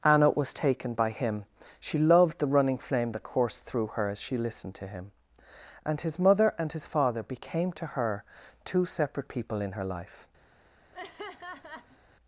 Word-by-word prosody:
Anna 150 -1 +7
was 145 -3 0
taken 130 -4 -1
by 115 -1 +1
him. 110 -3 -4 0.3
She 155 - -3
loved 170 +2 +6
the 145 -2 0
running 135 -2 +4
flame 120 -3 -1
that 110 - -8
coursed 120 -3 0
through 115 -3 -2
her 105 -1 -2
as 100 0 -5
she 130 - -2
listened 115 -5 -3
to 95 - -10
him. 95 0 -12 0.7
And 155 -1 -1
his 165 0 -3
mother 200 +4 +6
and 160 -2 -3
his 160 -2 +1
father 125 -7 0
became 165 +9 -4
to 160 0 -7
her 110 -8 -3 0.4
two 180 -1 +1
separate 145 -5 -1
people 115 -4 -5
in 100 -1 -5
her 95 -2 -5
life. 95 0 -10
130 Hz, 165 wpm, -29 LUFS, 110-155 Hz, 0.7 s, Anna